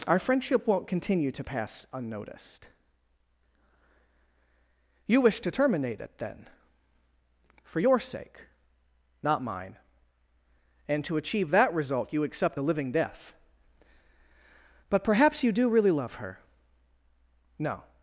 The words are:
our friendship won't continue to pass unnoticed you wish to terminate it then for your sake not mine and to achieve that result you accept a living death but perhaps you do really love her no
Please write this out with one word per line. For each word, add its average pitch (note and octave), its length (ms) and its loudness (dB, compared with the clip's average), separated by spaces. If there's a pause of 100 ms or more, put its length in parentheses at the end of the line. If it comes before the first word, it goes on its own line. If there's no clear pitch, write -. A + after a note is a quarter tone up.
our F3 120 4
friendship B3+ 480 0
won't F#3+ 200 0
continue E3+ 440 -2
to B2+ 120 -10
pass A#2 500 -8
unnoticed - 760 -12 (2250)
you B3 160 4
wish A#3 200 4
to F3 100 -2
terminate D3 500 0
it - 160 -14
then G#2 320 -10 (1120)
for - 160 -6
your A#3+ 220 4
sake - 460 -12 (760)
not D3 200 0
mine G2 340 -8 (1120)
and D3 160 -2
to D#3+ 140 -2
achieve E3 320 -2
that G3 240 4
result C3+ 400 -2
you D3+ 100 0
accept D3+ 360 -2
a C#3 40 -2
living C#3+ 300 -2
death - 420 -4 (1500)
but G3 140 2
perhaps A#3+ 400 4
you A#3+ 80 4
do A#3+ 180 2
really G#3+ 220 4
love C#3+ 240 -2
her F#2+ 240 -12 (1200)
no C#3 240 -4 (200)